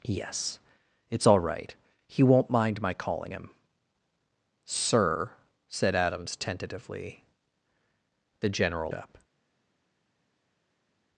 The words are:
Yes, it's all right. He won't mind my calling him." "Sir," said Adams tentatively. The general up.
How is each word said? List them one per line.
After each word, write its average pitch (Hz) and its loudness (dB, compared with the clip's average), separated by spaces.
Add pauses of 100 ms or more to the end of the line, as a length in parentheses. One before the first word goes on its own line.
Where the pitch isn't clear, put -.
Yes, - -6 (500)
it's 120 2
all 104 10
right. 80 -6 (320)
He - 2
won't 127 6
mind 110 0
my 92 -2
calling 85 -6
him." 87 -12 (1120)
"Sir," 95 0 (380)
said 98 0
Adams 87 -2
tentatively. 95 -10 (1160)
The 107 0
general 85 -2
up. - -12 (2000)